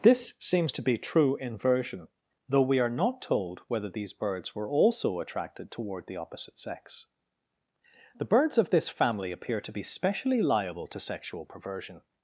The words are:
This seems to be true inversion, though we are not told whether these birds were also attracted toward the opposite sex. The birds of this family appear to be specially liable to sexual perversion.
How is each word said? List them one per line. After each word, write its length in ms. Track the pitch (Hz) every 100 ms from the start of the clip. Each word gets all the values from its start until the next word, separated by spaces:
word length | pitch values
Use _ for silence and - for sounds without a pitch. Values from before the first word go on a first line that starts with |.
This 300 | 214 247 - -
seems 320 | - 180 165
to 80 | -
be 160 | 127 117
true 380 | - 165 143
inversion, 720 | 135 127 107 131 127 127 95 80 _ _ _ -
though 120 | 135
we 180 | 131 135
are 100 | 120
not 320 | 120 208 262
told 400 | - 123 90 90 _
whether 200 | 113 101
these 240 | 107 101
birds 420 | - 104 92 -
were 120 | 107 107
also 520 | 147 208 233 113 87
attracted 500 | 82 98 82 - 98
toward 380 | - 107 92 -
the 100 | 92
opposite 400 | 82 - - -
sex. 480 | - 85 - - - _ _ _ _ _ _ _ _ _ - _
The 60 |
birds 340 | - 233 302 240
of 120 | 185
this 180 | 170 -
family 420 | - 127 104 92
appear 300 | 87 - 110
to 120 | -
be 100 | 107
specially 600 | - - 190 202 262 254
liable 460 | 165 110 95 85 78
to 120 | 101
sexual 440 | - 87 - 87
perversion. 560 | 78 87 98 95 87 87 _ _